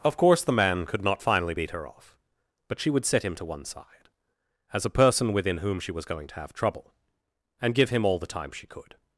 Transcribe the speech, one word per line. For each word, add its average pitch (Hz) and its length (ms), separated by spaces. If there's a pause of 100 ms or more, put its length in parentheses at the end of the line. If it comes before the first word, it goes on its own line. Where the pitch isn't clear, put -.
Of 151 140
course 175 260
the - 80
man 92 360
could 98 160
not 98 180
finally 90 320
beat 80 200
her 82 160
off, - 300 (520)
but - 100
she - 100
would 139 160
set 120 200
him 90 100
to 85 100
one 76 200
side, - 440 (640)
as 101 120
a 104 100
person 127 380
within 92 240
whom 95 240
she - 100
was 82 140
going 78 240
to - 60
have 78 180
trouble, - 400 (680)
and 120 140
give 127 140
him 117 160
all 92 140
the 85 80
time 76 260
she - 140
could. - 280 (240)